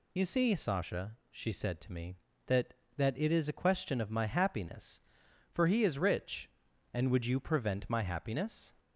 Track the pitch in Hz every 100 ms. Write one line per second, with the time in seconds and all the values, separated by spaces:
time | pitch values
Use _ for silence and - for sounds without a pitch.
0 | _ 180 190 262 254 185 - 92 85 87
1 | 101 110 _ - 117 104 101 82 - 85
2 | 85 92 _ _ - 127 123 - _ -
3 | 139 127 151 165 147 - 185 190 - 127
4 | 104 110 107 139 190 - 87 - - -
5 | _ _ _ - _ - 170 226 208 135
6 | 190 127 - - - _ _ _ _ 120
7 | 131 127 117 131 - 156 107 98 - 117
8 | 92 85 - 120 220 - - _ _